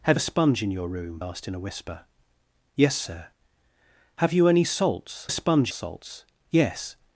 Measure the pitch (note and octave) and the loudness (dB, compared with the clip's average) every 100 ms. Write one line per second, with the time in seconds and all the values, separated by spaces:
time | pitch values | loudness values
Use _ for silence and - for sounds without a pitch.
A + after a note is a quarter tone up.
0 | - C3 - - D#3+ A2 G#2 F#2+ F2 F#2 | 2 2 2 2 2 2 0 -2 -4 -6
1 | E2+ E2 F2+ F2 - F#2 F#2+ - - E2 | -8 -8 -10 -10 -10 -8 -8 -10 -12 -14
2 | _ _ _ _ _ _ _ - C#3 - | _ _ _ _ _ _ _ 2 2 2
3 | - E2+ - _ _ _ _ _ _ _ | -8 -12 -16 _ _ _ _ _ _ _
4 | _ - E3+ F3 F3 F3 E3+ - F#3+ F2+ | _ -4 0 4 6 6 2 0 -2 -2
5 | - - - - - D#3+ A#2+ - F2 E2+ | -10 -16 -8 -4 2 2 2 -4 -10 -12
6 | - - _ _ _ E3 B2+ - - - | -16 -20 _ _ _ 0 0 -4 -14 -16
7 | _ | _